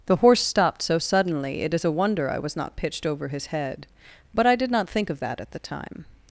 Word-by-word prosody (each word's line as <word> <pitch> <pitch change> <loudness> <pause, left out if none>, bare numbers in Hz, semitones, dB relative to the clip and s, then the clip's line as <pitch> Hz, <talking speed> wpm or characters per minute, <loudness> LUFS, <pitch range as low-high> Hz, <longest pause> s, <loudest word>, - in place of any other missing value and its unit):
The 185 - +4
horse 245 +1 +7
stopped 190 -6 +2
so 165 - +2
suddenly 165 -6 0
it 155 +1 -2
is 170 0 0
a 170 - +3
wonder 180 -4 0
I - - -3
was 150 0 -6
not - - -6
pitched 165 0 -5
over 150 -2 -3
his 140 0 -7
head, 145 -4 -6 0.5
but 230 +2 +3
I 245 - +7
did 255 0 -2
not 215 -7 +1
think 210 -3 -2
of 155 -4 -5
that - - -5
at - - -12
the - - -11
time. - - -11
170 Hz, 250 wpm, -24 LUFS, 150-210 Hz, 0.5 s, horse